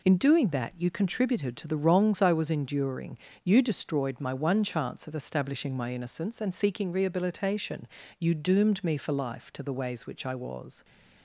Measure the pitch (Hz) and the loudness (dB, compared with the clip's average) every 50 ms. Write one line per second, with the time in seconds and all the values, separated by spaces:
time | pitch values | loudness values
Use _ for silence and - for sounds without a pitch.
0 | _ 190 190 180 - 277 320 339 269 170 143 131 120 - - 170 170 180 - - | _ 4 4 6 6 6 6 6 4 2 0 -2 -4 -4 -4 -2 -2 -2 0 0
1 | 202 175 - - 254 240 254 190 143 127 123 - - 147 156 151 147 165 170 190 | -2 -2 2 -2 0 0 0 -2 -2 -4 -6 -6 -6 -4 -4 2 4 6 6 6
2 | 214 214 202 - 202 180 170 160 160 143 160 147 139 123 143 143 139 135 127 131 | 6 4 4 4 4 4 4 4 2 0 0 0 0 0 0 -2 0 -2 -2 -6
3 | 127 110 127 - - - - - _ 175 190 254 247 247 208 - - - 160 147 | -8 -10 -12 -16 -18 -20 -20 -6 _ 4 6 6 6 4 -2 -4 -4 -2 0 0
4 | 135 135 131 - 143 127 131 131 147 160 190 220 208 - - 165 135 123 - - | 0 0 -2 -4 -4 -4 -2 0 2 2 2 2 0 0 0 -2 -2 -2 -4 -8
5 | - 160 156 151 - - - 151 135 139 139 - - 139 131 131 120 120 127 123 | -12 -8 -6 -6 -6 -2 -2 -2 0 0 -4 -4 -4 -4 -4 -2 -4 -4 -4 -6
6 | 123 123 - - 165 214 233 - 220 196 180 - - 208 190 - 202 180 170 190 | -8 -8 -6 -6 -6 -6 -4 -4 -4 -4 0 0 0 0 0 0 -4 -2 -2 -2
7 | 190 185 175 185 180 180 - - - 196 208 208 - - - - - - - - | -2 -2 -2 -2 -2 -2 -4 -2 -4 -2 -2 -4 -6 -8 -8 -10 -10 -16 -18 -20
8 | - - - _ 165 165 165 151 143 185 185 202 208 214 208 - - 170 156 139 | -20 -20 -10 _ 0 0 0 0 2 2 4 4 4 4 2 2 0 -2 -2 -2
9 | - - 147 139 135 120 117 - - - - - 131 139 131 127 131 127 123 120 | -2 -2 -2 -2 -4 -4 -8 -10 -14 -14 -12 -8 -6 -4 -4 -2 -4 -4 -4 -6
10 | - - - - - 131 131 127 127 127 127 123 - 127 - - _ _ _ _ | -8 -12 -12 -8 -6 -6 -6 -6 -6 -8 -8 -8 -10 -10 -12 -14 _ _ _ _
11 | _ _ _ _ | _ _ _ _